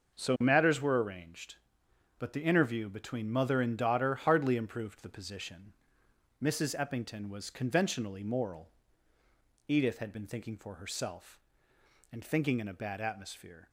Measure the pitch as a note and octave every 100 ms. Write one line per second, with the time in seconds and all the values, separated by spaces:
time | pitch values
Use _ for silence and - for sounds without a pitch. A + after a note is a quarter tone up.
0 | _ - - B2+ B2+ D3 D#3+ C#3 C#3+ B2+
1 | G#2 F#2 E2 E2 - - _ _ _ _
2 | _ _ A#2+ C#3+ D#3+ F3 C3 A#2 G#2+ G2+
3 | - A#2+ A2 B2 C3 C3 A#2+ A2+ A#2 B2
4 | C3+ C3+ - D#3+ C3+ A#2+ A2 A#2+ A2 -
5 | G2 - F#2 G2 - F2 G2+ _ _ _
6 | _ _ _ _ C#3 - D3 D3 C#3 B2+
7 | A2 G#2+ G2+ G2+ - - B2+ E3 G3 -
8 | G#2+ F#2+ G#2 B2 G#2+ E2 E2 _ _ _
9 | _ _ _ _ _ _ - D3 B2+ -
10 | A2 A2 G2 A#2 A#2 G#2+ G#2+ F2 G2 -
11 | A2 E2+ - - _ _ _ _ _ _
12 | _ A#2 - D#3 C#3+ B2 G2+ F2+ G#2+ G2
13 | A2 G2+ F#2 - F#2+ E2 F2